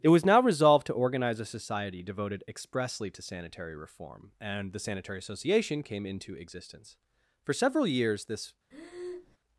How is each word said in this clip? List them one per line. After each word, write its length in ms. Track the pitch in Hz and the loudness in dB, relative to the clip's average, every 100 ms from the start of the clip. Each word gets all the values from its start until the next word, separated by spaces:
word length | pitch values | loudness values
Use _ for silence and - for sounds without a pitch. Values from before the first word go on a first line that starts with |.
It 60 | 156 | 8
was 160 | 170 | 8
now 160 | 175 220 | 8 6
resolved 460 | 254 151 151 147 - | 6 6 8 8 4
to 60 | |
organize 460 | 120 127 127 120 113 | 0 2 2 0 -2
a 60 | |
society 560 | 110 113 - 104 101 92 | -6 -10 -6 -4 -4 -8
devoted 420 | 90 98 101 98 - | -8 -4 -4 -4 -10
expressly 640 | - - 131 127 - 101 | -14 -6 -4 -4 -6 -8
to 100 | - | -8
sanitary 540 | - 92 82 - 82 | -12 -10 -10 -10 -10
reform, 580 | 76 78 - 80 58 98 _ | -10 -14 -16 -16 -16 -20 _
and 320 | 107 101 98 | -8 -6 -6
the 80 | 98 | -6
"Sanitary 380 | - 95 90 95 | -6 -6 -8 -12
Association" 640 | - 101 151 220 214 151 | -10 -8 2 2 2 -6
came 240 | 143 101 101 | -4 -8 -6
into 280 | 98 - | -8 -10
existence. 640 | - 87 90 - - - _ _ _ _ _ | -14 -14 -16 -16 -20 -20 _ _ _ _ _
For 80 | - | -6
several 340 | 143 262 294 233 | 0 2 2 2
years 380 | 123 113 104 | 2 2 0
this 300 | - 107 - _ _ 277 330 349 359 359 359 _ _ | -4 -10 -10 _ _ -20 -16 -12 -10 -10 -16 _ _